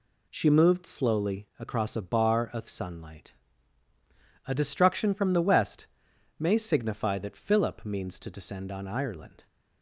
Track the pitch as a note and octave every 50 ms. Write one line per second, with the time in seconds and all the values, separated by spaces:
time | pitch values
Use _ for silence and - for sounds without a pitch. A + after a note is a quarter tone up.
0 | _ _ _ _ _ _ - - - D3+ D3 D#3 E3 F3 F3+ F3+ - - - -
1 | C3+ A#2 A2 G#2+ G2+ G2+ G2 G2 G#2 _ _ - A#2+ - - A#2+ G#2+ G#2 - A2+
2 | F#2+ - A#2 A2+ A2 A2+ A2+ A#2 A#2+ - - A2+ - - - - G#2 F2+ E2+ E2
3 | D#2+ D#2+ D#2+ D#2 _ - _ _ _ _ _ _ _ _ _ _ _ _ _ _
4 | _ _ _ _ _ _ _ _ _ - C3 C3 D3 - - - F#3 F#3 - -
5 | - G#3 G3 - G#3 F#3 F#3 F3 E3 F#3+ F3+ B2 G#2 - - - - _ _ _
6 | _ _ _ _ _ _ _ _ D3+ E3 G#3 A3+ - - E3 C3 A#2 A2 G#2 -
7 | - G#2 G2 G2 F#2 G2+ - - - - G#3 G#3+ D#3+ G2 F2 - - G#2+ G2+ G2
8 | F#2+ F#2 - - - G#2 F2+ G2 - - G2+ F#2+ F#2+ F#2+ G2 F#2+ G2 F#2+ G2+ B2
9 | C#3+ B2 F#2 D#2 - - - - _ _ _ _ _ _ _ _